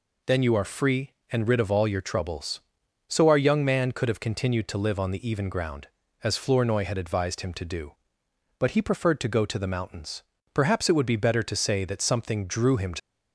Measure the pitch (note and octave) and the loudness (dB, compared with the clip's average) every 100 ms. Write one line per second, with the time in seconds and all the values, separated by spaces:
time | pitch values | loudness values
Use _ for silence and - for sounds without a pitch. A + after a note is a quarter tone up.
0 | _ _ - C3 B2+ G#2+ F#2+ - C#3 C3 | _ _ 0 2 4 2 0 -2 0 0
1 | C3+ _ _ A#2+ A2 B2 G2+ G2+ A2 G2 | -4 _ _ -2 2 2 4 2 2 0
2 | - G#2 E2+ D#2 - - _ _ _ _ | -2 -4 -4 -8 -8 -12 _ _ _ _
3 | _ - D#3+ D3+ C#3 D3+ C#3 C3 B2+ - | _ 4 6 6 4 2 2 2 0 0
4 | A#2+ G#2 A#2 G#2 B2+ A#2 G#2 G2+ G#2+ G2+ | -2 -2 -4 -2 0 0 -2 -2 -2 0
5 | F#2+ F#2+ A#2+ G#2 G2 F2+ D#2+ C#2+ - _ | -2 -2 -4 -4 -4 -4 -6 -8 -16 _
6 | _ _ A2+ - - C3 A#2 G#2+ F#2 F#2+ | _ _ -4 -2 2 2 4 0 -2 -4
7 | F2 F#2 F2+ - F#2 E2+ E2+ F2 D2 _ | -2 -2 -2 -4 -8 -8 -8 -8 -8 _
8 | _ _ _ _ _ _ B2+ G#3+ A3 G3 | _ _ _ _ _ _ 0 0 -2 0
9 | E3+ D3+ A2+ A2+ G#2 G#2 F#2+ F2+ F#2 E2+ | 0 0 0 0 0 -2 -2 -4 -6 -12
10 | D2+ - _ _ _ - C#3+ A3+ - D#3+ | -12 -14 _ _ _ 0 2 2 4 2
11 | B2 A2+ A#2 A2+ G#2 G2+ - G2+ F#2 G2 | 2 2 2 2 -2 -2 0 0 -2 -4
12 | - A#2+ - G#2+ F#2 A2+ B2 B2 F#2+ E2 | 0 -2 0 -4 -2 0 2 2 -2 -6
13 | _ _ _ | _ _ _